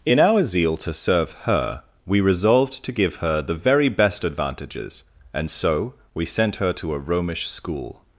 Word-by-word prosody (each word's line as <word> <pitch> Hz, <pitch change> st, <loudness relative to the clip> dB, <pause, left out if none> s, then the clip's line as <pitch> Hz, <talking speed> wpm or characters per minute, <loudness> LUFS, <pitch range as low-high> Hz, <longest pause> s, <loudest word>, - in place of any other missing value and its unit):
In 120 Hz, -, +4 dB
our 215 Hz, +2 st, +6 dB
zeal 85 Hz, -, 0 dB
to -, -, -6 dB
serve -, -, +1 dB
her, -, -, -1 dB, 0.3 s
we 100 Hz, +2 st, +2 dB
resolved 115 Hz, +8 st, +3 dB
to -, -, -2 dB
give 100 Hz, -8 st, -1 dB
her 80 Hz, -2 st, -1 dB
the 75 Hz, +2 st, -4 dB
very 135 Hz, -, +3 dB
best 105 Hz, -4 st, +1 dB
advantages, 75 Hz, -5 st, -6 dB, 0.3 s
and 80 Hz, 0 st, -3 dB
so -, -, +2 dB, 0.2 s
we 85 Hz, -, -4 dB
sent 105 Hz, +5 st, +2 dB
her 90 Hz, -2 st, -1 dB
to 80 Hz, -3 st, -6 dB
a 70 Hz, -, -4 dB
Romish 85 Hz, +2 st, -3 dB
school. -, -, -5 dB
90 Hz, 175 wpm, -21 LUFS, 80-110 Hz, 0.3 s, our